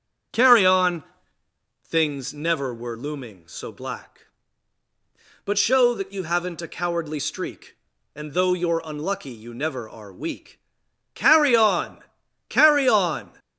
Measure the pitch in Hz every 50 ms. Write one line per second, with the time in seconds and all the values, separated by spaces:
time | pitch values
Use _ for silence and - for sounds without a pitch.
0 | _ _ _ _ _ _ - 214 247 262 240 220 190 185 185 185 185 180 175 160
1 | - _ _ _ _ _ _ _ _ _ _ _ _ _ _ _ _ _ - 160
2 | 160 151 143 139 123 - 147 147 151 165 170 143 139 127 120 113 120 120 117 117
3 | 127 151 151 143 127 113 101 90 85 - - - - 117 104 - 127 131 123 101
4 | - _ _ _ _ _ _ _ _ _ _ _ _ _ _ _ _ _ _ _
5 | _ _ _ _ _ _ - _ _ - 202 202 - - 254 262 247 240 240 190
6 | 196 - 202 196 170 160 170 175 170 180 170 - 170 160 - - 175 175 170 170
7 | 160 147 156 147 - - - 190 180 143 104 - - - _ _ _ _ _ _
8 | _ _ _ 151 156 151 135 180 185 185 185 180 170 165 170 165 - 160 151 147
9 | 151 185 196 185 - 139 120 110 110 120 117 120 143 160 131 127 113 107 - 110
10 | 104 101 92 95 143 170 127 95 _ - - _ _ _ _ _ _ _ _ _
11 | _ _ _ - 196 247 311 320 294 269 240 233 220 208 185 160 127 110 95 -
12 | - _ _ _ _ _ _ _ _ _ - - - - 294 285 269 254 226 202
13 | 185 170 147 123 101 87 _ _ _ _ _